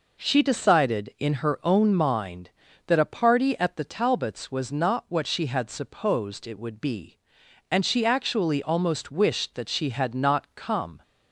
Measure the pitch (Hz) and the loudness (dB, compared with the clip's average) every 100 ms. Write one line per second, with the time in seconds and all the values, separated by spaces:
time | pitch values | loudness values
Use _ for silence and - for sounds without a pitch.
0 | _ _ - 285 285 247 - 165 131 107 | _ _ 2 2 2 2 4 6 4 0
1 | 104 _ 147 139 151 143 170 196 214 185 | -4 _ -2 0 0 0 2 4 4 4
2 | 147 117 95 87 87 _ _ - - 165 | 2 0 -4 -10 -16 _ _ -20 0 2
3 | 151 - 233 240 269 - 180 - 143 - | 2 2 4 4 2 0 -2 -4 -8 -2
4 | 240 240 120 - - 131 123 147 175 233 | 0 0 -2 -6 -6 -6 -4 -2 0 -2
5 | _ 165 143 - 147 131 117 - 143 - | _ -4 -2 -4 -2 -2 -4 -8 -10 -4
6 | 214 143 101 98 113 104 117 107 147 107 | -2 0 -2 -8 -12 -8 -10 -6 -4 -4
7 | 80 _ _ _ _ _ _ 190 - 247 | -10 _ _ _ _ _ _ -2 0 0
8 | 220 262 - 233 170 143 - 170 180 156 | 0 0 -2 -2 0 0 0 0 0 -2
9 | - 147 202 - - - 117 - 147 120 | -6 2 2 2 -6 -8 -6 -4 -4 -2
10 | 127 127 139 143 _ - - 208 85 80 | -2 0 0 0 _ -16 -4 -4 -4 -12
11 | _ _ _ | _ _ _